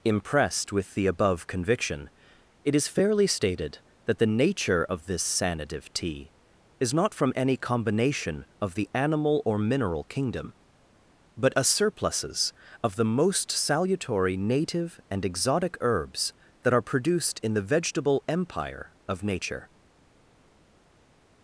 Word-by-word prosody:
Impressed 115 +6 +2
with 100 -2 -3
the 100 - 0
above 95 -3 +2
conviction, 90 - -2 0.5
it 145 - +1
is 150 -1 +4
fairly 200 +1 +3
stated 90 - -1 0.3
that - - 0
the 115 - +4
nature 125 - +2
of - - -6
this - - -2
sanative 85 -5 -1
tea 75 -6 -5 0.5
is 130 -3 +1
not 170 +8 +2
from 145 -4 +1
any 130 0 +2
combination 115 - -1
of 105 -4 -4
the 100 +2 -3
animal 150 +2 +2
or 105 -2 +1
mineral 105 - 0
kingdom, 135 -5 -5 0.8
but 130 - +3
a 135 - +4
surpluses 210 - +3 0.3
of - - 0
the 115 - +2
most 150 - +3
salutary 125 - +1
native 155 - -1
and 95 -1 -4
exotic 130 - 0
herbs 115 - 0 0.3
that 125 - +4
are 120 - +6
produced 155 +6 0
in 110 0 -1
the 105 - +1
vegetable 145 - +1
empire 80 - -4
of 95 -1 -5
nature. 100 -4 -5
120 Hz, 130 wpm, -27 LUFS, 95-150 Hz, 0.8 s, are